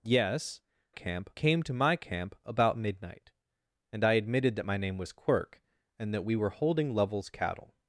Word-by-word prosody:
Yes, 120 +1 +1 0.3
camp 90 +2 -7
came 160 +1 +3
to 145 -3 -5
my 140 +7 +5
camp 90 - -7
about 115 -1 +3
midnight, 100 -5 -7 0.6
and 110 0 -4
I 110 0 +7
admitted 120 +3 +3
that - - -4
my 100 0 -1
name 95 -1 -3
was 90 -2 -7
Quirk - - -1 0.4
and 105 -2 -5
that 105 - -2
we 115 +1 +1
were 105 -2 +1
holding 155 -2 +1
Lovell's 100 -1 0
cattle. - - -5
110 Hz, 175 wpm, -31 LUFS, 100-130 Hz, 0.6 s, I